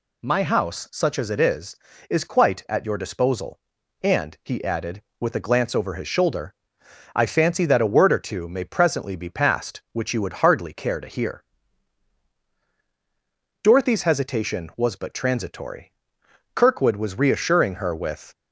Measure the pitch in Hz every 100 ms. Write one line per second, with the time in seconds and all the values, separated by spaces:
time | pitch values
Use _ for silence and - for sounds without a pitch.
0 | _ _ 120 170 151 208 90 - - -
1 | 156 143 104 104 151 76 90 - _ -
2 | - 165 - - 165 95 - 107 110 101
3 | - - 127 113 71 - _ _ _ _
4 | 196 143 78 - - 127 92 85 87 98
5 | _ _ 117 110 101 123 120 120 98 82
6 | 80 - 180 95 76 _ _ _ - -
7 | - - 117 - 160 170 160 123 107 120
8 | 185 113 - 98 85 92 92 - 175 -
9 | - 92 87 - 143 85 - - _ 113
10 | 107 113 98 - 165 135 85 - 120 85
11 | - - 110 - _ _ _ _ _ _
12 | _ _ _ _ _ _ _ _ _ _
13 | _ _ _ _ _ _ 208 254 254 220
14 | 175 139 131 120 107 95 82 - 120 101
15 | 90 - 127 123 87 - 60 50 - _
16 | _ _ _ _ _ - 247 247 127 101
17 | 107 92 139 104 - 175 113 92 92 82
18 | 82 76 - _ _